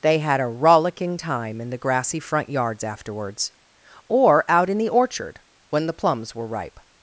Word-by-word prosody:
They 155 +1 +4
had 140 -3 +1
a 130 - -1
rollicking 170 +7 +3
time 120 -9 -5
in 120 - -9
the 125 - -7
grassy 130 +3 -1
front 155 0 -3
yards 120 -6 -3
afterwards, 105 -1 -6 0.6
or 245 - +5
out 175 +2 +5
in 195 - -1
the 225 +1 0
orchard 255 - 0 0.3
when 150 +1 -1
the 165 - -3
plums 115 -7 -2
were 115 0 -8
ripe. 110 -5 -9
145 Hz, 180 wpm, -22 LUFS, 115-170 Hz, 0.6 s, or